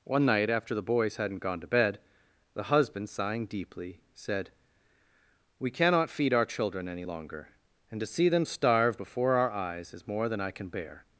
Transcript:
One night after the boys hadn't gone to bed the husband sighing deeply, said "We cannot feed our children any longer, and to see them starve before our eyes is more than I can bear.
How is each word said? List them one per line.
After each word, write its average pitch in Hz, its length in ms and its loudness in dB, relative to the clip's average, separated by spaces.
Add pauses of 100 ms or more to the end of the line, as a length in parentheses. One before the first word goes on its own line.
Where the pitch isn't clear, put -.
One 139 220 2
night 107 240 4
after 117 240 -2
the 107 80 0
boys 110 360 0
hadn't 98 220 -4
gone 92 220 -4
to 82 60 -12
bed 107 320 4 (540)
the 107 100 -6
husband 107 460 2
sighing 107 360 -4
deeply, 90 560 -8 (120)
said 98 380 -6 (1080)
"We 127 120 -2
cannot 170 380 4
feed 139 240 2
our 117 120 6
children 92 440 -2
any 87 160 -8
longer, 80 460 -10 (420)
and 110 100 -6
to 107 60 -2
see 175 220 2
them 165 160 2
starve 117 540 2
before 123 380 0
our 127 160 2
eyes 87 440 -6
is 90 120 -14
more 107 220 -2
than 110 120 -2
I 98 100 -4
can 95 180 -10
bear. 80 380 -10 (140)